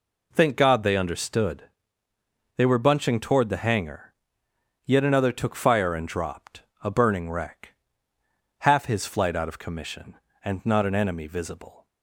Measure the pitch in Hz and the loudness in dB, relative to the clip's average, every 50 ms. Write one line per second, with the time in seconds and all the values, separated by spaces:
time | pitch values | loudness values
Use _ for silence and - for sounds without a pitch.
0 | _ _ _ _ _ _ _ - 165 151 123 - 139 135 127 113 101 104 98 98 | _ _ _ _ _ _ _ 2 2 2 4 2 4 4 4 4 2 0 0 0
1 | 92 87 85 - - - - 117 107 90 71 71 - _ _ _ _ _ _ _ | 0 -2 -4 -6 -8 -4 -2 0 0 0 -4 -8 -14 _ _ _ _ _ _ _
2 | _ _ _ _ _ _ _ _ _ _ _ - 123 127 127 120 117 143 147 147 | _ _ _ _ _ _ _ _ _ _ _ 0 2 2 2 4 4 2 2 2
3 | - 139 120 110 - - - 135 123 104 98 85 - 113 117 107 85 78 71 - | 0 0 -2 -2 0 0 2 2 2 0 -2 -2 0 0 0 0 -2 -6 -12 -16
4 | - _ _ _ _ _ _ _ _ _ _ _ _ _ _ _ _ - 127 135 | -18 _ _ _ _ _ _ _ _ _ _ _ _ _ _ _ _ 2 2 2
5 | 135 143 139 135 131 127 120 - - - - - - 131 120 110 92 87 85 82 | 4 4 2 2 2 0 -2 -2 -6 -6 -6 0 2 2 4 4 2 0 -2 -4
6 | 82 82 - 92 82 76 69 - _ - - - _ _ _ _ - 104 98 123 | -6 -6 -4 -4 -6 -6 -8 -12 _ -20 -20 -20 _ _ _ _ -8 -2 2 2
7 | 120 110 101 90 85 85 82 85 80 76 - _ - - _ _ _ _ _ _ | 2 2 2 -2 -6 -6 -6 -6 -6 -8 -12 _ -20 -20 _ _ _ _ _ _
8 | _ _ _ _ _ _ _ _ _ _ _ _ - 147 143 143 - - 117 95 | _ _ _ _ _ _ _ _ _ _ _ _ 2 4 4 4 2 -2 -4 -4
9 | - - - 107 95 87 85 85 80 80 - - - 87 85 80 76 - - - | -4 -6 -2 -2 -2 0 0 -2 -4 -6 -8 -10 -10 -10 -10 -10 -10 -12 -14 -14
10 | - - - _ _ _ _ _ _ 101 98 90 - 113 110 107 101 98 95 101 | -16 -20 -20 _ _ _ _ _ _ -6 -6 -2 0 0 2 2 2 0 0 0
11 | 104 98 87 82 78 76 87 90 82 - 85 - - - - - _ _ _ _ | -2 -2 -4 -6 -10 -8 -6 -6 -6 -6 -10 -14 -16 -20 -20 -20 _ _ _ _